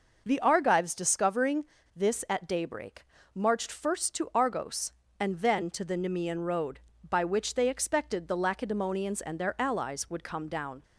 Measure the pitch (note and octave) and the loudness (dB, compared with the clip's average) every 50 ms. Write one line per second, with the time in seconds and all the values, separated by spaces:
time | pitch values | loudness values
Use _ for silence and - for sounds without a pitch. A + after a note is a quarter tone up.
0 | _ _ _ _ _ G#3 C4+ C4+ - B3+ D4+ F4 C#4 B3+ F#3 E3+ F3 E3+ - - | _ _ _ _ _ -2 0 4 6 6 6 6 6 6 4 4 4 0 -6 -2
1 | F3+ - - - G#3 G3 F#3+ A#3+ B3+ C4+ C#4+ D4+ D4 _ _ _ _ _ _ E3+ | 0 0 2 4 2 2 4 4 2 2 2 0 -4 _ _ _ _ _ _ 0
2 | F#3+ G#3 A#3+ - - - G3 - F3+ - F#3+ F3 E3 - - - - G#2 _ - | 0 2 2 0 -2 -2 -4 -4 -2 -2 -2 -2 -2 -4 -6 -10 -10 -12 _ -18
3 | - _ _ - - _ _ F#3 G3+ A3+ A#3 A3+ - - - - - D4 F4 - | -20 _ _ -20 -20 _ _ 0 2 4 4 2 0 -10 -10 -4 -2 -2 -2 0
4 | - - - - D4+ - - A3+ B3+ B3+ G3 E3 - - - - - - _ _ | -2 -4 -2 -4 -6 0 2 2 2 2 0 -4 -6 -6 -6 -6 -6 -8 _ _
5 | _ _ _ _ G3+ G3 F#3+ E3 F#3 A#3+ A3 - E3+ F3 - - G3 E3 F#3 F3+ | _ _ _ _ -2 -2 -2 2 2 2 2 2 0 -4 -4 -6 -4 -2 -2 -2
6 | F#3 F#3 F#3 F3 E3+ E3+ E3+ E3+ E3+ F3 F3 E3+ D#3 C3+ C3+ - - - _ _ | 0 -2 -2 0 -2 -2 -2 -2 -2 0 0 0 -2 -2 -6 -12 -20 -20 _ _
7 | - - F#3+ F3 F3 F3 F#3+ G#3+ - - - B3+ B3 B3 C4+ - - - - D4+ | -6 0 2 2 2 2 0 0 -2 0 0 2 2 2 2 -2 -2 0 0 0
8 | D4 - - F3+ E3+ - F#3 F3+ F#3 F#3 F#3+ - B3+ G3+ G#3+ G#3 F#3+ F#3+ F#3+ F#3+ | 0 0 -4 -6 -2 -2 0 2 2 0 0 -2 -4 -4 -2 -2 0 0 -2 -2
9 | G3 G3 G#3 - - - D#3+ E3 F3+ G3 - - B3+ C#4 A#3+ F3+ B2 C3 C#3 C#3 | -2 -2 -4 -4 -4 -6 -6 -2 -4 -4 -2 -2 -2 0 0 -2 -2 -4 -4 -6
10 | - - E3+ E3 - - E3+ D#3+ D#3 D#3 E3 D#3 C#3+ C#3 C3 C3+ - _ _ | -6 -6 -6 -8 -6 -6 -6 -6 -6 -4 -4 -4 -4 -6 -8 -12 -16 _ _